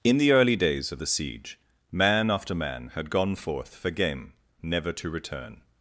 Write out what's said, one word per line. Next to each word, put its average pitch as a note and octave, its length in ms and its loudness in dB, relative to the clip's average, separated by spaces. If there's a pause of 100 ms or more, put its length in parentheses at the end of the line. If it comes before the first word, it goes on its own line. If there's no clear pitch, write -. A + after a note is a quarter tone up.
In A#2+ 140 4
the C#3+ 140 6
early B2 240 6
days D2+ 360 0
of C#2+ 100 -10
the D2+ 100 -6
siege A#1+ 500 -6 (320)
man G#2 400 4
after G2 240 0
man C2 380 -4
had D#2 160 -6
gone F#2+ 260 2
forth D2+ 400 -6
for - 140 -6
game, D#2 440 -2 (280)
never E2 320 -2
to - 160 -8
return. C#2 520 -10 (200)